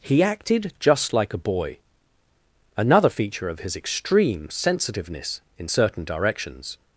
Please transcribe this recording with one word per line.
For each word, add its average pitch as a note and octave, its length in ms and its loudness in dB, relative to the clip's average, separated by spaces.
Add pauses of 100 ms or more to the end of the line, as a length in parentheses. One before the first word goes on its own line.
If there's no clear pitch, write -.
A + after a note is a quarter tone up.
He C#3+ 220 4
acted G#3 560 0
just - 340 4
like A2 200 0
a - 40 -6
boy; E2+ 400 -4 (960)
another C#3 340 4
feature G#2 420 -2
of E2 100 -8
his G2 160 -8
extreme B2+ 760 0
sensitiveness F2 920 -4 (160)
in E2+ 100 -10
certain G#2 360 0
directions. D#2+ 760 -4 (180)